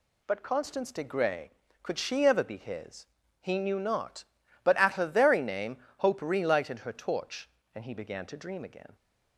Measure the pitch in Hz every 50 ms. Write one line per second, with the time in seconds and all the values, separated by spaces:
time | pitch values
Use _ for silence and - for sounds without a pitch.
0 | _ _ _ _ _ - 202 202 - - 254 285 285 - - - - - - -
1 | 147 123 - 135 123 104 90 85 76 - _ _ _ _ _ _ - - 170 -
2 | - - 254 269 285 277 247 190 120 - 107 92 - 113 92 82 - - - -
3 | - _ _ _ _ _ _ _ _ 180 185 190 196 196 196 196 190 214 226 160
4 | - - _ - - _ _ _ _ _ _ _ _ 175 185 - 196 196 - 196
5 | 175 156 151 214 262 302 269 175 131 110 95 98 104 113 127 - - - _ _
6 | - 196 190 196 156 156 185 196 180 160 156 147 139 - 127 113 - 123 110 -
7 | - - 160 95 - _ - - - _ _ _ _ _ _ 107 113 131 117 -
8 | 107 - 98 95 92 - 151 147 156 175 190 180 123 90 - - - - - _
9 | _ _ _ _ _ _ _